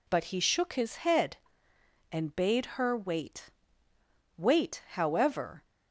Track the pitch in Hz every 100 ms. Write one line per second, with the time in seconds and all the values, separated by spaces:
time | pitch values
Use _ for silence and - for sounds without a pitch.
0 | _ 180 - 185 - - 349 - 226 -
1 | 339 330 147 - _ _ _ _ _ _
2 | _ 160 156 165 185 233 247 - 247 240
3 | 190 165 - - - _ _ _ _ _
4 | _ _ _ - 185 330 214 - - -
5 | 160 165 285 196 110 156 _ _ _